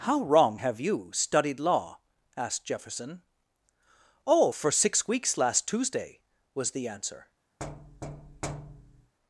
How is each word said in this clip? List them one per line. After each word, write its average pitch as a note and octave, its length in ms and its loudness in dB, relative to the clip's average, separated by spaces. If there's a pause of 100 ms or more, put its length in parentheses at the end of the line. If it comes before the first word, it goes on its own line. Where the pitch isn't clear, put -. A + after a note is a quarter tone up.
"How C4+ 180 2
wrong C#3+ 340 6
have A#2 240 -2
you C3 320 -2
studied C#3+ 480 0
law?" C3 400 0 (380)
asked A#2+ 260 -6
Jefferson. B2+ 580 -8 (1040)
"Oh, D4 240 6
for D3+ 200 0
six - 380 2
weeks A#3+ 300 -2
last B2 320 2
Tuesday," B2+ 500 -4 (340)
was C3 180 -4
the C3 140 -6
answer. G2+ 440 -10 (2000)